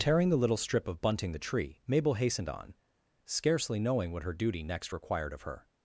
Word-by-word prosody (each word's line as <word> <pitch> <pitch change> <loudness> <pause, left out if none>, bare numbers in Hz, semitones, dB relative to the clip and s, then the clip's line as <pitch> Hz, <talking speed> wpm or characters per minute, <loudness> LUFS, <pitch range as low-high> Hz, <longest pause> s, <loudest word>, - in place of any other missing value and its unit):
Tearing 165 +4 +5
the 160 - +5
little 120 -3 +3
strip 115 +2 0
of 90 -3 -5
bunting 110 -3 0
the 80 - -6
tree, - - -3
Mabel 150 +1 +3
hastened 115 -7 0
on, 70 - -9 0.5
scarcely 150 -8 +1
knowing 115 -6 +1
what 85 - -6
her 90 -1 -5
duty 90 -2 -1
next 75 - -6
required - - -4
of - - -12
her. - - -10
115 Hz, 205 wpm, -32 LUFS, 90-135 Hz, 0.5 s, Tearing